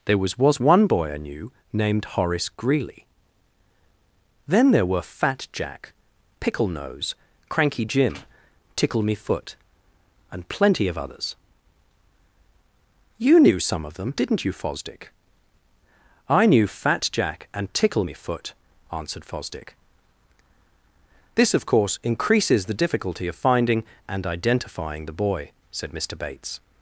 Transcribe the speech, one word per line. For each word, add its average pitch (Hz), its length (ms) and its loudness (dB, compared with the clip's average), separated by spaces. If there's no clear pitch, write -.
There 104 120 2
was 95 200 -2
was 143 220 2
one 180 280 4
boy 85 260 0
I 73 40 -8
knew 76 340 -10
named 107 340 0
'Horace 87 440 -2
Greeley'. 131 580 -4
Then 233 240 6
there 120 140 4
were 90 180 0
'Fat - 500 -4
Jack,' - 400 -10
'Pickle - 300 -2
Nose,' 71 460 -8
'Cranky 147 360 -2
Jim,' 117 340 0
'Tickle - 260 0
me 107 120 0
foot,' - 420 -4
and 90 160 -10
plenty 196 400 2
of 85 80 -4
others. - 400 -10
You 269 220 6
knew 113 200 8
some 82 240 -4
of 73 100 -10
them, 104 180 -6
didn't 233 340 -2
you, 90 80 0
Fosdick?" - 560 -10
"I 190 160 4
knew 120 200 6
'Fat - 460 -2
Jack' 85 400 -6
and 101 220 -8
'Tickle 117 320 0
me 73 100 -6
Foot,'" - 400 -10
answered 80 340 -10
Fosdick. - 500 -12
"This 226 220 4
of 135 100 0
course 107 380 2
increases 120 600 2
the 110 160 -4
difficulty 95 440 -4
of 87 100 -6
finding 120 480 2
and 95 200 -6
identifying 85 800 -4
the 82 140 -12
boy," 95 340 -4
said - 200 -10
Mister - 240 -8
Bates. - 440 -12